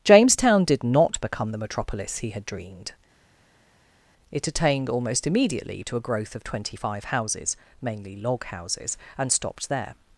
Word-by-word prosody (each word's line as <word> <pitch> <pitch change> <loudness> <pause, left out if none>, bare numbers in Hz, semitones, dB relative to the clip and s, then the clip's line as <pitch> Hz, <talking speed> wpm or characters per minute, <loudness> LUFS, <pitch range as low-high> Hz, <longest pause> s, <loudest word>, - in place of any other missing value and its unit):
Jamestown 215 -1 +9
did 145 -6 +2
not 140 +7 +4
become 110 -2 -4
the 110 - -6
metropolis 105 -1 -6
he 115 - -6
had 105 -1 -10
dreamed. 95 -2 -11 1.4
It 145 +2 -3
attained 145 -4 +1
almost 125 +1 0
immediately 235 - 0
to 120 - -6
a 120 - -1
growth 110 +2 -4
of 115 - -10
twenty 110 -4 -7
five 105 -1 -6
houses 115 -5 -1 0.2
mainly 105 -5 -8
log 120 +4 -3
houses 85 -3 -5 0.2
and 135 -1 -3
stopped 120 - +1
there. - - -4
120 Hz, 155 wpm, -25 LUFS, 105-145 Hz, 1.4 s, Jamestown